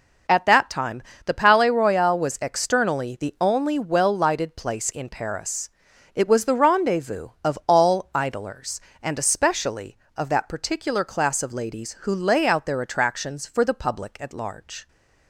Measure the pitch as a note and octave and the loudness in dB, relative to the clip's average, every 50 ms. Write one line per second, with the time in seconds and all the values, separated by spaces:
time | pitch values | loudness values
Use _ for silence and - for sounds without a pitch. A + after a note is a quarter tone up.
0 | _ _ _ _ _ - F#3 F3+ - G3+ G#3 C4 - - - - C3 A#2+ A2 B2 | _ _ _ _ _ 2 2 2 6 6 4 4 4 0 -6 -6 -4 -4 -6 -10
1 | - - - - - - F3 - G#3 G#3 G#3+ A3 A#3 A#3+ A#3+ A#3 A3 G#3 G3 F#3 | -14 -18 -20 -10 -6 -6 -4 4 6 6 8 8 6 4 2 2 2 4 4 4
2 | F3+ F3 F3+ F3 E3 C#3 - - - C#3 - - - - B3 B3+ A#3+ G3 D3+ C3+ | 4 2 2 2 0 -2 -2 -4 -8 -8 -6 -6 -2 0 0 2 2 0 -2 -2
3 | B2+ A#2+ B2 - D3 C#3+ _ _ F3 G3 A3 C4 C#4+ D4 D4+ D4 A3+ E3 E3 F3 | -4 -8 -6 -6 -6 -6 _ _ 0 2 2 2 0 0 -2 -2 -2 0 2 2
4 | F#3 G3+ G#3 F#3+ E3 D#3 D#3 D3 E3 D#3+ _ - - C3 A2+ A2 - - - - | 4 2 2 2 0 0 0 0 -4 -8 _ -8 -6 -6 -6 -4 -6 -8 -6 -8
5 | C3 B2 - - A2+ G#2+ G#2 F#2+ - - - - - - _ _ _ _ _ _ | -12 -12 -8 -8 -6 -6 -6 -6 -6 -8 -8 -8 -10 -12 _ _ _ _ _ _
6 | _ _ _ F#3+ G3 F#3 A3+ A3+ A3 - C4 A#3+ C#4+ D4+ F4 F#4+ F#4 C4 F3+ E3 | _ _ _ -2 4 4 4 4 4 0 2 4 4 4 4 2 2 0 0 -2
7 | C#3 B2+ G#2+ E2+ D#2+ - _ _ - D#3 D3 - _ - E3+ E3 E3 F3 F#3 F#3 | -2 -6 -10 -10 -10 -14 _ _ -4 -4 -4 -2 _ 4 6 6 6 6 2 0
8 | - _ - C#3 C#3 C#3 G#2 G2+ G#2 G2+ A2 C3+ C3 - - - - - _ _ | -4 _ -4 -4 -4 -2 -6 -8 -10 -12 -14 -12 -12 -12 -12 -12 -14 -20 _ _
9 | - D3+ D3+ - C3+ - - - C#4 D#4+ F4 - - B2+ A2 A2+ G2 G2+ - _ | -6 -6 -4 -2 -2 -2 0 2 0 0 0 0 -4 -4 -6 -6 -12 -14 -16 _
10 | _ _ _ - D3 C#3 D3+ C3+ - _ - - - - G#3+ - - D4+ B3 G#3 | _ _ _ -8 -2 0 0 0 0 _ -10 -8 -4 -6 -6 -4 -4 -2 -2 -2
11 | F3+ - - F3 D3+ C#3 C3+ - - B2 A#2 B2 A#2 A2+ A2 A2 A#2 - - - | -2 -2 -2 0 0 0 0 -2 -6 -6 -6 -6 -6 -6 -8 -10 -12 -14 -14 -8
12 | - G3+ G3 F#3 F3+ F#3+ A3 D#4 E4 A#3+ E3+ D#3 - - C#3 B2+ B2 - - - | -4 -4 -4 0 2 2 2 2 2 2 0 0 0 -4 -4 -4 -4 -4 0 0
13 | B2 A#2+ - - - C3+ C#3 D3 - - _ A#3+ A#3 A3 B3+ _ - B2+ A2+ G2+ | 0 0 0 -6 -10 -10 -10 -12 -14 -6 _ 0 0 0 -2 _ -4 -4 -4 -4
14 | G2 G#2 _ - C#3+ C3 - - A2+ G#2 - - _ - - - - _ _ _ | -12 -14 _ -14 -14 -12 -10 -10 -10 -10 -10 -12 _ -18 -18 -18 -18 _ _ _
15 | _ _ _ _ _ | _ _ _ _ _